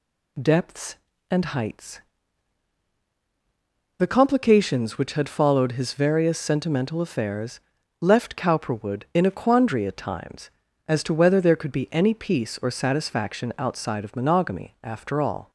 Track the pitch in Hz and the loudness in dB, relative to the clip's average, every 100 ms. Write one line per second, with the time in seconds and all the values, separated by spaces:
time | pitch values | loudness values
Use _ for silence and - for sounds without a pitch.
0 | _ _ _ - 131 160 - - - - | _ _ _ -2 2 2 0 -14 -16 -16
1 | _ _ _ 185 165 139 110 - - - | _ _ _ -2 -2 -4 -6 -8 -20 -20
2 | _ _ _ _ _ _ _ _ _ _ | _ _ _ _ _ _ _ _ _ _
3 | _ _ _ _ _ _ _ _ _ _ | _ _ _ _ _ _ _ _ _ _
4 | 180 240 277 269 - 214 - 127 113 - | 2 4 4 4 6 6 6 -2 -2 -4
5 | 139 151 139 - 147 139 127 120 123 - | -4 -2 -4 2 4 4 2 -2 -6 -2
6 | 143 156 165 160 - 151 170 139 131 160 | 0 2 0 -2 -2 -2 0 -2 -2 -4
7 | 170 - 104 101 117 - _ _ _ _ | -6 -4 -4 -4 -8 -12 _ _ _ _
8 | 170 226 - - 180 160 - 117 101 101 | 4 4 2 -4 0 0 -2 -6 -4 -8
9 | - 170 190 - 233 240 254 127 98 - | -2 0 0 0 2 4 4 0 -4 -6
10 | - 90 - - - _ _ _ - 156 | -8 -8 -10 -18 -20 _ _ _ -4 -2
11 | - 160 175 190 180 160 147 135 - 160 | 0 4 6 6 4 2 0 -6 -4 2
12 | 208 220 - 160 110 - 123 - 131 143 | 2 0 -2 -2 -2 -6 -6 -2 -2 -2
13 | - 120 104 - 123 - 123 - - 104 | -2 -4 -6 -6 -8 -4 -6 -4 -6 -6
14 | 101 120 135 185 170 90 - _ 123 110 | -6 -4 2 2 0 -6 -10 _ -12 -12
15 | - 147 135 98 101 | -6 -2 -2 -4 -10